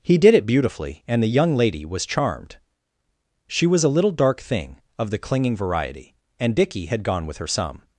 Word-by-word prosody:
He 175 - +4
did 210 +6 +9
it 165 - +5
beautifully 115 - -1
and 120 -1 +1
the 110 - +2
young 145 +7 +3
lady 110 -11 0
was 90 +3 -5
charmed. - - -4 0.9
She 170 - +1
was 175 -1 +3
a 155 - +5
little 175 +9 +2
dark 135 -6 +1
thing, - - -6 0.2
of 115 -2 -4
the 105 - -3
clinging 130 -1 -2
variety, 85 -9 -5 0.2
and 120 -2 -1
Dickie 185 0 0
had 115 -4 -4
gone 90 -5 -3
with 75 - -11
her - - -9
some. - - -3
120 Hz, 205 wpm, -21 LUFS, 95-155 Hz, 0.9 s, did